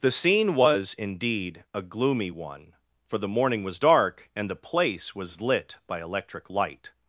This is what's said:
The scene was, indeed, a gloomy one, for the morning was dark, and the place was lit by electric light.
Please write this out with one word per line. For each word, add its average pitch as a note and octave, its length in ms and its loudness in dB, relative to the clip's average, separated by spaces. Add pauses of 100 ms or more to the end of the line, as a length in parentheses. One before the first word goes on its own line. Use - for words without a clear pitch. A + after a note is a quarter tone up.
The C3 100 2
scene G3 440 2
was, A2+ 400 4
indeed, G2 680 -4 (120)
a G2+ 80 -4
gloomy A2 480 -2
one, D#2 440 -12 (320)
for - 120 -6
the G2+ 100 -4
morning A2+ 380 0
was F#2 160 -6
dark, C#3 580 4
and G#2 140 -4
the - 120 -8
place D#3+ 520 -2
was F2 260 -10
lit A2+ 360 -2 (100)
by E2+ 160 -6
electric F2+ 480 -8
light. F#2 420 -4 (180)